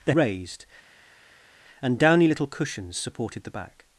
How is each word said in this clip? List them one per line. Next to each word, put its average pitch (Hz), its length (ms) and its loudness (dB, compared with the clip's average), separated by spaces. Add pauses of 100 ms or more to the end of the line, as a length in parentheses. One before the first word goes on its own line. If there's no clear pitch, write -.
The 147 80 2
raised, 104 540 -2 (1160)
and 123 160 0
downy 165 300 6
little 151 220 0
cushions 95 500 -8
supported - 460 -8
the - 60 -12
back. - 360 -14 (120)